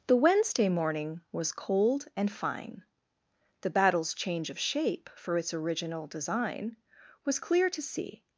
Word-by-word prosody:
The 250 - +8
Wednesday 325 - +5
morning 160 -2 -1
was 160 -1 -1
cold 230 +9 +1
and 205 +1 +1
fine. - - -6 0.8
The - - -1
battle's 180 -5 +4
change 170 -4 -3
of - - -9
shape 310 +11 -1
for 175 - -2
its 170 0 -2
original 165 -1 -3
design 215 +9 -3 0.5
was 280 -2 +1
clear 370 -3 +3
to 340 -4 -5
see. 305 +1 -7
195 Hz, 145 wpm, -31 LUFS, -, 0.8 s, The